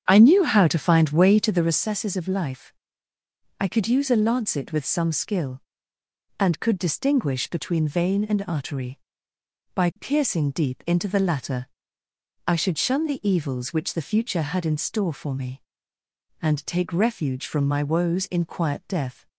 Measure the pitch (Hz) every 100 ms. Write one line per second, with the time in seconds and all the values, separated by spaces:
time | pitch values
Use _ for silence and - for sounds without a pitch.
0 | - 202 233 392 294 208 165 160 - 165
1 | 151 151 185 208 - 175 165 165 214 208
2 | 208 180 170 190 147 131 - _ _ _
3 | _ _ _ _ _ _ 202 226 208 254
4 | 277 226 214 247 214 143 - 151 - -
5 | 165 156 - 196 135 131 _ _ _ _
6 | _ _ _ - 190 165 233 196 170 -
7 | 277 285 156 131 - 165 - 165 151 175
8 | 180 196 208 208 196 160 - 139 127 135
9 | _ _ _ _ _ _ _ - 175 -
10 | - 294 277 170 147 135 139 127 - 175
11 | 196 196 190 139 - 127 127 _ _ _
12 | _ _ _ _ - 170 - 156 - 269
13 | 320 277 208 185 143 127 123 160 - -
14 | - 214 233 175 143 180 160 151 - 220
15 | 190 143 147 135 127 131 _ _ _ _
16 | _ _ _ _ 160 147 - 175 175 170
17 | 233 - 143 127 - 147 143 143 143 165
18 | 175 175 - 175 170 - 160 143 - 175
19 | 131 - _